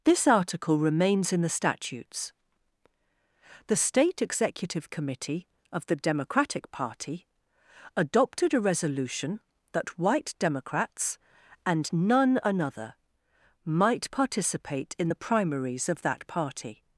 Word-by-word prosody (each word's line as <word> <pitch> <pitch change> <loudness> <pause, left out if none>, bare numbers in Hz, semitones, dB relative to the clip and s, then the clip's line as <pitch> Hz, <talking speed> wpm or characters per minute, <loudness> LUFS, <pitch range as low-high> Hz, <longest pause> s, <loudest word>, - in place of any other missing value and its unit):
This 330 0 +6
article 175 - +4
remains 180 +5 +3
in 180 -2 +2
the 165 - 0
statutes. - - -3 1.3
The 215 - +3
State 290 - +4
Executive 190 - -2
Committee 145 +3 -5 0.2
of 175 - -5
the 170 - +1
Democratic 160 - 0
party - - -7 0.7
adopted 350 -4 +3
a 255 - +4
resolution 165 - -1 0.3
that - - -4
white 305 -1 +1
Democrats 145 -8 -1 0.5
and 160 -4 0
none 250 +9 +5
another 150 - -2 0.7
might 195 +9 +2
participate 200 - -2
in 175 -2 0
the 165 - -1
primaries 140 - -1
of 170 -4 -2
that 155 -4 -2
party. 130 -9 -6
175 Hz, 110 wpm, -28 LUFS, 150-220 Hz, 1.3 s, This